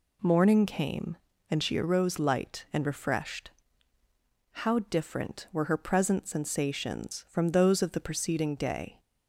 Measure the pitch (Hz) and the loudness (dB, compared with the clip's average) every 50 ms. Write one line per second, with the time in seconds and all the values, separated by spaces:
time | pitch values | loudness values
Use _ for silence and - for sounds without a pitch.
0 | _ _ _ _ - 175 170 170 185 202 214 214 208 190 - - 151 - - - | _ _ _ _ 2 4 6 6 8 8 6 6 4 2 -2 -4 -4 -4 -4 -6
1 | - - 170 _ _ _ _ _ _ _ 165 156 - - - 120 147 165 180 180 | -8 -8 -10 _ _ _ _ _ _ _ -2 -2 0 -2 -2 -2 0 0 2 2
2 | 185 180 180 - 151 143 131 - - - - - - _ - 151 139 143 139 - | 2 0 -2 0 0 0 0 0 -4 -8 -12 -16 -12 _ -4 -2 -2 -2 -4 -4
3 | - 139 131 107 - - - - _ - _ _ _ _ _ _ _ _ _ _ | -4 -2 -2 -2 -4 -8 -12 -12 _ -18 _ _ _ _ _ _ _ _ _ _
4 | _ _ _ _ _ _ _ _ _ _ _ - - 220 233 240 202 _ - 165 | _ _ _ _ _ _ _ _ _ _ _ -4 0 0 0 0 0 _ -2 -2
5 | 156 - - 131 - - - - - _ - 160 151 151 160 156 _ - - 185 | -2 -2 -6 -6 -6 -6 -8 -14 -16 _ -4 -2 0 0 0 -2 _ 2 2 2
6 | 190 - 196 185 - - - 151 147 - - - 143 139 139 - - 120 73 57 | 4 4 2 0 0 -4 -6 -4 -4 -2 -2 -2 -2 -2 -2 -4 -6 -6 -6 -6
7 | 55 - - - - _ - 175 170 170 160 180 185 190 196 - 196 165 - 160 | -8 -10 -12 -14 -14 _ -2 0 0 2 4 6 6 6 4 2 0 -2 -2 -6
8 | - - 156 - - - 165 156 156 151 147 135 143 123 80 - - - - _ | -6 -4 -6 -4 -2 -2 -2 0 0 -2 -2 -2 -4 -4 -4 -6 -8 -12 -14 _
9 | _ _ _ _ _ | _ _ _ _ _